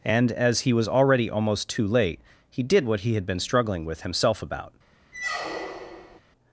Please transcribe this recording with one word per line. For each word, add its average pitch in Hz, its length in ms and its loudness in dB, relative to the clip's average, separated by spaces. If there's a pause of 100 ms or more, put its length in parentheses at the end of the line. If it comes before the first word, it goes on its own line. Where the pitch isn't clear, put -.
And 117 280 2
as 120 300 2
he 127 120 2
was 113 140 2
already 127 420 4
almost 107 400 0
too 110 180 -2
late, 98 320 2 (300)
he - 140 -6
did 156 220 4
what 110 160 0
he 113 120 0
had 101 120 0
been 92 140 -2
struggling 104 460 0
with 80 160 -6
himself 107 400 0
about. - 320 -10 (1800)